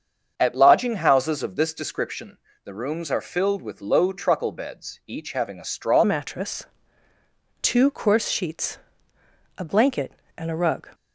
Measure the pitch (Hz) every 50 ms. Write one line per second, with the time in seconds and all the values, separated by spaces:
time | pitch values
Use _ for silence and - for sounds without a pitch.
0 | _ _ _ _ _ _ _ _ 127 123 - 131 131 143 - 208 254 240 226 175
1 | 160 156 139 135 - 156 156 - 127 104 92 98 160 160 - - 151 - - -
2 | 123 - - - 120 101 - _ _ _ _ _ _ 104 95 101 120 139 156 170
3 | 170 - 135 110 - - - 175 190 202 202 185 131 110 92 _ 101 101 131 151
4 | 180 190 190 185 - 185 170 - 135 107 90 80 85 71 64 _ - - - _
5 | _ - 113 147 151 - - 131 117 104 95 90 85 - - - - 113 120 143
6 | 175 208 170 147 135 - - 135 196 - - - - _ _ _ _ _ _ _
7 | _ _ _ _ _ _ _ _ _ _ _ _ - - - 240 262 285 _ -
8 | - 214 202 226 - - - - 190 156 - - - - - - _ _ _ _
9 | _ _ _ _ _ _ _ _ _ _ _ - 175 151 - 202 247 277 - -
10 | 135 - - _ _ _ _ - 165 165 160 160 175 165 135 165 - - - _
11 | _ _